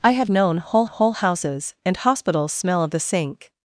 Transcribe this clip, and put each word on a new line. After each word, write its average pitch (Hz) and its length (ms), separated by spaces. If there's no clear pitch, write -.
I 240 100
have 247 180
known 190 280
whole 220 280
whole 220 280
houses 170 720
and 185 140
hospitals 165 540
smell 180 300
of 156 80
the 165 80
sink. 156 540